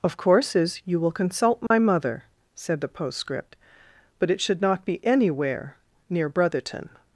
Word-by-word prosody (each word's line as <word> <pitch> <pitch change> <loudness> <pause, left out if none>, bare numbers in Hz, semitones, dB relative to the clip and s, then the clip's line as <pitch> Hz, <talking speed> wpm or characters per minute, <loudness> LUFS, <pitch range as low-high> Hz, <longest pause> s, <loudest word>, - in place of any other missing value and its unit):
"Of 175 -3 -1
courses 185 -3 +3
you 175 -2 -1
will 170 0 +1
consult 195 +7 +1
my 230 -1 +4
mother," 170 - +1 0.3
said - - -4
the - - -3
postscript; - - -7 0.6
"but 185 -1 +2
it 190 +1 -1
should 195 -2 0
not 190 -1 +1
be 185 -2 -5
anywhere 150 - +1 0.3
near 165 -4 -1
Brotherton." 170 -2 -2
180 Hz, 150 wpm, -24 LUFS, 165-200 Hz, 0.6 s, my